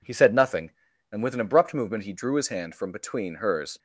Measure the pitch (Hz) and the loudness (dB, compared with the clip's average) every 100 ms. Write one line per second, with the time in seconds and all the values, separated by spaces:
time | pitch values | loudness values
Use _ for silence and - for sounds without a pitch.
0 | - 123 127 120 131 85 82 _ _ _ | -12 6 6 8 2 0 -6 _ _ _
1 | _ 107 120 120 104 147 175 147 107 107 | _ -6 -4 -4 4 4 4 -2 -4 -6
2 | 98 90 123 143 135 98 85 - 95 87 | -8 -6 -2 -2 -2 -6 -8 -8 -10 -8
3 | - 131 92 80 110 82 71 - | -8 -6 -6 -4 -2 -2 -4 -12